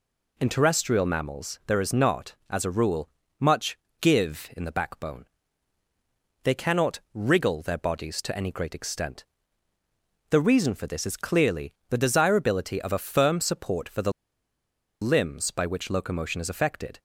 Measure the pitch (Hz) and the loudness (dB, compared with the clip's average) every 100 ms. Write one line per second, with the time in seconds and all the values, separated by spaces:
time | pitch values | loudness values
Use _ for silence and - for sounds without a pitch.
0 | _ _ _ _ 127 - 151 165 - 110 | _ _ _ _ 0 4 4 2 2 2
1 | 90 82 73 71 - - - 104 95 120 | 2 0 -4 -10 -12 -12 0 0 2 2
2 | 135 69 - _ _ 98 95 95 117 80 | 2 0 -8 _ _ -4 -2 2 2 0
3 | 73 _ _ _ 143 143 - - _ _ | -6 _ _ _ 2 2 0 -10 _ _
4 | 165 139 87 78 - - 85 87 78 - | 4 4 2 -6 -14 -8 -4 -4 -6 -8
5 | 80 64 - _ _ _ _ _ _ _ | -10 -10 -18 _ _ _ _ _ _ _
6 | _ _ _ _ 135 131 - 175 151 - | _ _ _ _ -2 0 0 0 0 -2
7 | _ 107 107 180 123 78 82 85 85 82 | _ -6 2 2 2 -2 -4 -2 -2 -2
8 | 80 - - 95 95 - 82 - - - | -6 -8 -6 -4 -4 -4 -6 -6 -10 -6
9 | 78 - _ _ _ _ _ _ _ _ | -6 -8 _ _ _ _ _ _ _ _
10 | _ _ _ 156 170 262 156 95 85 80 | _ _ _ 2 6 4 2 -2 -6 -6
11 | 98 - - 170 135 82 71 _ _ 123 | -6 -6 0 2 2 0 -8 _ _ 0
12 | 131 156 165 208 123 95 - 95 98 98 | 2 4 4 4 2 0 -2 -6 -2 -4
13 | - - 139 170 - 170 - 87 - - | 0 2 4 2 -2 -4 -4 -4 -4 -2
14 | 98 - _ _ _ _ _ _ _ _ | -2 -4 _ _ _ _ _ _ _ _
15 | 110 151 85 67 - - 87 90 - 95 | 2 2 2 -4 -6 -2 -2 -4 -2 -4
16 | - 87 82 87 82 - 151 - 80 - | -2 -4 -4 -6 -6 -2 -2 -2 -12 -12